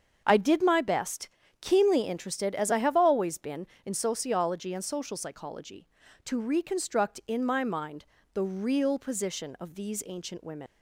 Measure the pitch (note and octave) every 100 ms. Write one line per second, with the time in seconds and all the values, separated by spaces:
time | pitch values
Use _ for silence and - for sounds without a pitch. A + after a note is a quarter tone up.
0 | _ _ - G#3+ G3+ D#4+ F4+ E4 A3 E3+
1 | F3 - - _ _ _ - F#4 G4+ D#4+
2 | G3+ F3 F#3 - G3+ F#3+ G#3 A3+ C4 D4+
3 | F4 C4+ F3 E3 - D3 F#3+ - - G3
4 | A3+ A3+ C4 G3+ F3 F3 F#3 F#3 F#3+ D4
5 | - F#3 D3+ - D3 D#3+ - G2 _ _
6 | - - - B3 A3 D#4 E4+ F#4 - A#3
7 | G3+ - - A3+ B3+ C4 B3+ E3 D3+ D3+
8 | - _ _ G#3 F#3+ F#3+ A3 C#4 C#4 C#4
9 | - G#3+ G3 - D3+ C3 F3 F3+ G3+ G#3+
10 | - F3+ - F3 D#3+ D3+ C3+ _